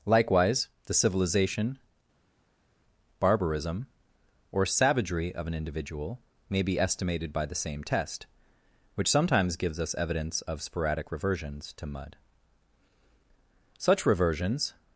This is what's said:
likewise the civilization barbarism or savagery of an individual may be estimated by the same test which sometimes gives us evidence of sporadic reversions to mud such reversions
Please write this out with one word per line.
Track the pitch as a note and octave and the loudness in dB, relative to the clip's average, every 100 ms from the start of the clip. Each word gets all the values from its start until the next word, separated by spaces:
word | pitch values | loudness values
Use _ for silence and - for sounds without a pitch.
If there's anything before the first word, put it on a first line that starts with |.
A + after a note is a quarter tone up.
likewise | G2+ A2+ A2+ F#2 F#2 C3 - _ | 4 4 6 4 4 2 -4 _
the | - | -4
civilization | - A2 F#2 F2+ G2 F#2+ - A2+ C3+ _ _ _ _ _ _ _ _ _ _ _ _ _ _ | 0 2 2 2 2 0 0 -4 -6 _ _ _ _ _ _ _ _ _ _ _ _ _ _
barbarism | F#2+ G#2 E2+ D#2 D#2+ F2+ C3+ _ _ _ _ _ _ | 2 4 2 0 -2 -6 -8 _ _ _ _ _ _
or | F#2+ F#2+ | -2 0
savagery | - C3 C3 F2+ E2+ F2 | 4 4 4 0 -2 -2
of | - E2 | -4 -4
an | |
individual | D#2+ D#2 D2+ C#2+ D2+ D#2 B2 _ _ _ | -4 -4 -6 -6 -8 -8 -10 _ _ _
may | F#2+ | -2
be | F#2+ F2+ | 0 2
estimated | F#2 - F2+ E2 D#2 | 0 0 -2 -2 -2
by | D#2 D2+ | -4 -4
the | |
same | D2 D#2+ D2 | -4 -6 -8
test | - A#2 - - - _ _ _ _ _ _ | -2 -2 -2 -10 -16 _ _ _ _ _ _
which | - F#2 | -4 2
sometimes | C#3+ E3+ A2+ F2+ E2+ | 2 4 2 2 0
gives | F2+ D#2+ | -4 -2
us | D#2+ | -4
evidence | - E2 D#2+ D#2+ - | -4 -2 -2 -2 -6
of | - D#2 | -6 -8
sporadic | - F2 D#2 D2+ - | -6 -2 -2 -2 -4
reversions | D2+ G2 F2+ D#2 D2 - | -4 -2 -2 -4 -10 -14
to | - D2+ | -10 -8
mud | C#2 C#2 - _ _ _ _ _ _ _ _ _ _ _ _ _ _ _ _ | -8 -10 -16 _ _ _ _ _ _ _ _ _ _ _ _ _ _ _ _
such | - G3 C#3 | 2 4 4
reversions | F2+ E2+ D#2 F2+ C#3 - - _ | 4 4 2 -2 -2 -4 -10 _